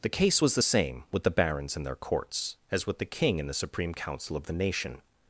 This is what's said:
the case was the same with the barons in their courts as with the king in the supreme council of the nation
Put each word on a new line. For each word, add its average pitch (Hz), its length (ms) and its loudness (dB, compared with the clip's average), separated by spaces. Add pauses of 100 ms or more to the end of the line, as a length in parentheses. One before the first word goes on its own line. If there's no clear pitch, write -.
the - 140 0
case 190 240 4
was 143 160 6
the 123 60 4
same 73 520 2
with 95 140 0
the - 60 6
barons 76 480 2
in 76 60 -4
their 67 120 -4
courts - 600 -4 (120)
as 95 160 -2
with 98 120 -2
the 101 80 -2
king 117 320 0
in 71 100 -4
the 69 60 -6
supreme 85 400 -4
council - 420 -6
of 76 100 -4
the 82 80 -4
nation 85 480 -2 (280)